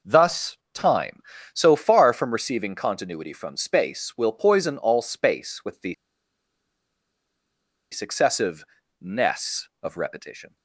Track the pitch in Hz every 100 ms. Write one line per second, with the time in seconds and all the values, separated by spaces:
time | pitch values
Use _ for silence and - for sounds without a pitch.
0 | 95 156 175 - - - _ - 180 113
1 | 67 _ - - - - 165 147 - 220
2 | 131 113 131 117 - 120 101 95 120 98
3 | 92 82 78 71 80 69 - 180 69 -
4 | - - 113 - 208 202 165 139 110 120
5 | - - 120 71 - - 101 - 92 87
6 | _ _ _ _ _ _ _ _ _ _
7 | _ _ _ _ _ _ _ _ _ -
8 | 101 - 139 - 101 78 - _ _ _
9 | 90 107 104 - - - - _ 80 85
10 | 78 - - - - _